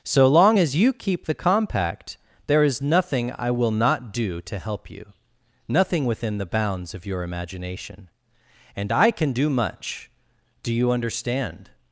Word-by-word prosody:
So 135 -2 +5
long 190 +10 +7
as 160 -7 +2
you 245 +9 +5
keep 195 -7 -4
the 155 - -1
compact 180 - -1 0.3
there 150 +1 +5
is 140 -3 +1
nothing 140 -5 +1
I 120 0 -2
will 120 -2 +1
not 115 0 +1
do 95 -7 -3
to 90 +3 -7
help 105 +1 -7
you 100 0 -15 0.5
nothing 175 -7 +1
within 110 -2 -2
the 100 - -4
bounds 95 -3 -3
of 95 0 -12
your 95 -2 -4
imagination. 90 +2 -8 0.7
And 100 +1 -5
I 215 - +5
can 155 - -1
do 140 +5 +1
much. 120 -8 -3 0.5
Do 115 - -2
you 125 +1 +2
understand?" 120 +2 -3
120 Hz, 160 wpm, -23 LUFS, 100-150 Hz, 0.7 s, long